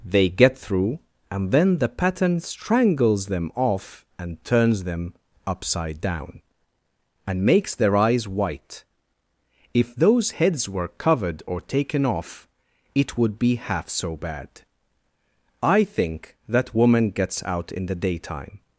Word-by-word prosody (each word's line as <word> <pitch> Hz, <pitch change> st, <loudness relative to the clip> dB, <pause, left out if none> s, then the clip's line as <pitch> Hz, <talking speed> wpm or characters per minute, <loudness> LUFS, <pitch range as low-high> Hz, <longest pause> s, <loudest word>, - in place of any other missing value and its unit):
They 95 Hz, -2 st, +3 dB
get 130 Hz, +9 st, +6 dB
through, 105 Hz, -, -2 dB, 0.3 s
and 95 Hz, -1 st, -4 dB
then 180 Hz, +6 st, +5 dB
the 120 Hz, -7 st, 0 dB
pattern 180 Hz, +5 st, 0 dB
strangles 155 Hz, -, +2 dB
them 85 Hz, -5 st, -4 dB
off 100 Hz, -6 st, -2 dB
and 85 Hz, -2 st, -10 dB
turns 115 Hz, -4 st, +3 dB
them 85 Hz, 0 st, -6 dB, 0.3 s
upside 80 Hz, -2 st, -4 dB
down, 85 Hz, -5 st, -6 dB, 0.8 s
and 95 Hz, +1 st, -2 dB
makes 195 Hz, 0 st, +4 dB
their 105 Hz, -4 st, +3 dB
eyes 115 Hz, +1 st, +3 dB
white! 100 Hz, 0 st, -5 dB, 0.9 s
If 120 Hz, 0 st, +1 dB
those 220 Hz, -, +4 dB
heads 165 Hz, -, 0 dB
were 90 Hz, -3 st, -4 dB
covered 90 Hz, -, -1 dB
or 90 Hz, 0 st, -5 dB
taken 140 Hz, +3 st, -1 dB
off 125 Hz, -, -4 dB, 0.5 s
it 140 Hz, -3 st, 0 dB
would 115 Hz, -3 st, +1 dB
be 120 Hz, +1 st, +2 dB
half -, -, -5 dB
so 80 Hz, -, -3 dB
bad. 80 Hz, -3 st, -10 dB, 1.0 s
I 210 Hz, +2 st, +5 dB
think 85 Hz, -, -5 dB
that 125 Hz, +2 st, 0 dB
woman 115 Hz, -1 st, +5 dB
gets 95 Hz, 0 st, -3 dB
out 90 Hz, -2 st, -5 dB
in 90 Hz, 0 st, -6 dB
the 95 Hz, -, -3 dB
daytime! 95 Hz, +2 st, -6 dB
105 Hz, 135 wpm, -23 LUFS, 95-130 Hz, 1.0 s, get